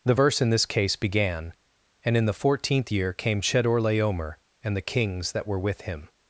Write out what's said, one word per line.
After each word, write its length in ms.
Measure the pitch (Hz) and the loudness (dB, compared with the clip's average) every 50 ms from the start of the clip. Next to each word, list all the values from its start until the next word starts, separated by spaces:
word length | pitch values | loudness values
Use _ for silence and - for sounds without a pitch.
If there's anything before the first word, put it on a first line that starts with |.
| _ | _
The 120 | 127 123 | 4 4
verse 260 | 127 135 147 - - | 6 4 4 4 2
in 80 | 131 | 2
this 160 | 113 113 110 - | 2 4 2 0
case 320 | - - 113 101 95 - | 0 0 0 0 0 0
began: 560 | - - 101 95 107 104 92 85 80 82 85 - _ _ _ _ _ _ _ _ _ - | -2 -2 0 0 0 0 0 -2 -6 -8 -12 -14 _ _ _ _ _ _ _ _ _ -2
"And 120 | 120 117 | 0 2
in 80 | 117 113 | 2 2
the 80 | 107 | 2
fourteenth 640 | 98 - - 139 139 135 - - 139 135 120 - | -2 0 0 0 0 0 0 0 0 0 0 0
year 220 | 107 98 92 92 90 | -2 -2 -2 -2 -4
came 260 | - - 117 107 101 | -4 -2 -2 -2 0
Chedorlaomer, 960 | - - - 127 117 117 117 120 113 110 110 107 107 107 98 85 80 78 80 _ _ _ _ _ | -2 0 0 0 2 2 0 2 2 2 2 2 2 0 0 -2 -6 -8 -10 _ _ _ _ _
and 140 | - 110 101 | -4 -2 -2
the 60 | 98 | -2
kings 500 | - - - 131 113 101 92 90 90 - | -4 -2 -2 0 0 0 -2 -4 -6 -4
that 140 | - 113 - | -6 -6 -4
were 140 | 107 98 95 | -4 -4 -2
with 220 | 92 104 95 - | -2 -2 -4 -4
him." 280 | - - 87 76 78 - _ _ _ | -8 -8 -8 -8 -12 -18 _ _ _